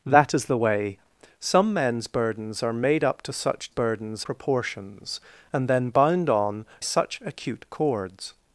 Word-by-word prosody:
That 145 0 +7
is 150 - +2
the 130 - +1
way 105 -3 +1 0.5
some 195 +4 +5
men's 120 - 0
burdens 110 -2 -3
are 115 -2 0
made 135 +7 +2
up - - +1
to - - -7
such - - -3
burdens 110 -3 -3
proportions 100 -7 -4 0.3
and 135 -3 0
then 125 -1 +3
bound 155 +7 +4
on 105 +1 +1 0.2
such - - 0
acute - - -8
cords. 100 - -3
115 Hz, 145 wpm, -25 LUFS, 110-140 Hz, 0.5 s, That